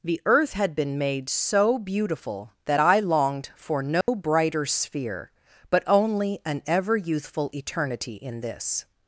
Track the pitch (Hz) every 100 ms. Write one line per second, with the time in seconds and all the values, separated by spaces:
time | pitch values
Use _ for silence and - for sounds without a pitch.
0 | 165 160 - 262 302 190 196 151 143 143
1 | 143 135 135 - - 202 214 254 190 196
2 | 208 156 - 101 110 _ - 147 156 208
3 | 196 160 139 139 - - - 147 135 165
4 | 214 233 156 160 160 156 139 - - 147
5 | 120 90 62 _ _ _ - 175 - 202
6 | 220 208 202 202 165 151 - 180 190 220
7 | 165 151 - - 147 143 135 - 143 120
8 | - 107 131 117 117 101 - - - _